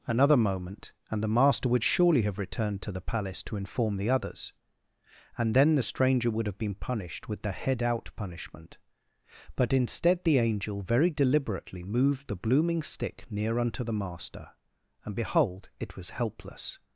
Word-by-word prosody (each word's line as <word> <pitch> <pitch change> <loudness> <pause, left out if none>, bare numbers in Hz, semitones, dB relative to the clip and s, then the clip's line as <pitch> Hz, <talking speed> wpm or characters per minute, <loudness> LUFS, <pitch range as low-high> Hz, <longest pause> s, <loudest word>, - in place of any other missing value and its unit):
Another 140 +5 +5
moment, 95 -3 -2 0.2
and 110 -1 -2
the - - 0
master 125 +3 +4
would 120 -1 +2
surely 170 -4 +5
have 105 -1 -3
returned 100 0 -3
to 105 - -5
the 95 -1 -8
palace 100 -5 -2
to - - -6
inform 100 +1 -2
the 100 +4 -2
others; 130 0 -1 0.9
and 115 -1 0
then 145 +4 +6
the 135 - +3
stranger 130 -1 +3
would 110 0 -2
have 100 -2 -5
been 105 -2 -3
punished 100 -4 -6
with 105 - -5
the 105 - -1
Head 125 +5 -2
Out 120 -1 -1
punishment. 85 -4 -9 0.8
But 125 0 +1
instead 170 +8 +3
the 155 -6 +4
angel 105 -3 -1
very 120 - +3
deliberately 130 - 0
moved 130 +7 0
the 100 -3 -5
blooming 160 +8 +2
stick - - -2
near 110 +2 -1
unto 120 +1 -1
the 115 -1 -4
master; 90 -5 -5 0.5
and 105 - -7
behold, 115 - 0
it - - -7
was - - -5
helpless! - - -5
115 Hz, 170 wpm, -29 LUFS, 100-130 Hz, 0.9 s, then